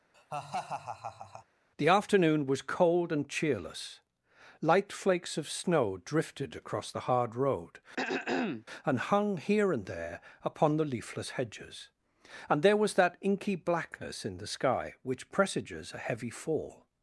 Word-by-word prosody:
The 150 - +3
afternoon 175 -7 +6
was 135 0 0
cold 175 -1 +3
and 145 -3 -1
cheerless; - - -3 0.6
light 180 +5 +4
flakes 185 -3 0
of 165 -3 -5
snow 155 - +1
drifted 145 - -3
across - - -7
the - - -7
hard 120 -3 +2
road, 125 -10 -2 1.0
and 125 - +1
hung 205 - +2
here 205 -1 +3
and 110 - -2
there 85 0 -8 0.2
upon 155 -2 +2
the 160 - +2
leafless 120 -9 -6
hedges, - - -8 0.6
and 150 -1 +4
there 205 +1 +8
was 210 -1 +2
that 180 -2 +5
inky 200 0 0
blackness 170 -1 -4
in 90 -2 -7
the - - -11
sky - - -1
which 130 0 -6
presages 195 0 -1
a - - -9
heavy - - -5
fall. - - -5
160 Hz, 135 wpm, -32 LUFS, 135-195 Hz, 1.0 s, there